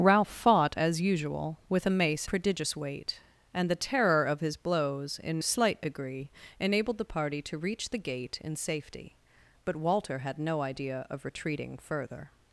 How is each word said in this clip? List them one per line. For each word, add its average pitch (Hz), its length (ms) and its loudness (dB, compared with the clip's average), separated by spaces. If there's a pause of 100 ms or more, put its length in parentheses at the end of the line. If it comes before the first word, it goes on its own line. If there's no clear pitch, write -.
Ralph 190 280 8
fought 180 500 6
as 160 200 2
usual 156 600 0 (100)
with 185 160 2
a 190 60 4
mace 170 360 2
prodigious 180 500 -2
weight, 143 460 -8 (320)
and 180 160 0
the 170 60 4
terror 175 500 4
of 147 160 0
his 156 160 0
blows 143 680 -2
in 160 180 -2
slight 220 420 2
degree 135 480 -6 (300)
enabled 214 400 0
the 214 40 -2
party 147 380 -2
to - 160 -8
reach 190 320 -6
the 247 80 -4
gate 127 420 -6
in 156 160 -6
safety, - 600 -8 (500)
but 175 100 -2
Walter 160 440 0
had 135 180 -6
no 156 240 0
idea 135 480 -4
of 139 160 -8
retreating 135 500 -6
further. 139 540 -8 (220)